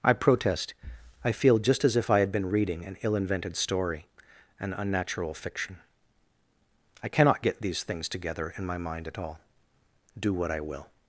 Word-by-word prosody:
I - - +8
protest - - +2 0.5
I 120 - +3
feel 115 +1 +6
just 130 +6 +3
as 135 -5 +5
if 120 -1 +2
I 100 -2 +7
had 100 -1 +3
been 100 -3 -1
reading 90 -5 0
an 95 -1 -11
ill 105 -2 +2
invented 95 -3 -2
story, 90 -5 -1 0.5
an 95 -1 -5
unnatural 95 -2 -2
fiction. 95 - -7 1.3
I - - -4
cannot - - +6
get - - 0
these - - -2
things 80 -1 -4
together 85 -2 -5
in 95 - -6
my 90 0 -4
mind 80 -1 -7
at - - -10
all, - - -8 0.8
do 105 -3 0
what 85 -2 -2
I 80 - -2
will." 75 0 -9
95 Hz, 180 wpm, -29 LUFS, 85-105 Hz, 1.3 s, I